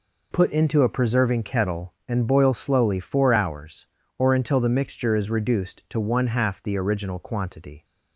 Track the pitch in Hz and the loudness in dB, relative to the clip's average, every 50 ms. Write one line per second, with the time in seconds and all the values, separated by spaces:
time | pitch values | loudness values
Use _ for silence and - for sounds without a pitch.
0 | _ _ _ _ _ _ - - 175 - - 156 160 147 - 147 135 117 - - | _ _ _ _ _ _ 0 0 0 2 2 0 0 2 4 2 2 2 2 0
1 | 123 113 113 127 131 120 123 117 104 - - 127 107 92 87 85 87 90 _ _ | 0 2 2 2 2 2 0 -2 -4 -2 -2 0 0 0 -2 -6 -8 -12 _ _
2 | _ - 120 123 117 113 135 139 139 135 127 - - - 135 127 120 107 98 92 | _ -4 -2 -2 0 2 4 4 4 4 2 0 -2 0 2 2 2 2 0 -2
3 | - - - 139 135 131 117 107 98 85 76 73 76 76 - - - _ _ _ | -4 -2 -2 2 2 4 4 2 0 -2 -6 -10 -14 -18 -20 -20 -20 _ _ _
4 | _ _ _ - 131 131 131 127 123 - 143 131 120 120 120 135 139 - - - | _ _ _ 0 2 2 2 2 0 0 0 0 2 2 0 0 -2 -4 -6 -4
5 | - 117 110 107 101 104 113 110 107 120 120 101 92 - - - _ _ - 113 | 0 0 0 0 0 0 -2 -2 0 0 0 0 -2 -4 -10 -20 _ _ -4 -4
6 | 104 107 120 123 127 123 113 123 113 104 95 - _ 104 101 98 92 98 107 101 | -2 0 0 0 0 -2 -2 -2 -2 -2 -4 -4 _ -4 -2 -2 0 0 -2 -2
7 | 101 95 90 90 - - 117 104 95 87 - 90 - 76 76 78 _ _ _ _ | -2 -6 -6 -8 -8 -6 -4 -4 -4 -6 -8 -12 -16 -16 -18 -18 _ _ _ _
8 | _ _ _ | _ _ _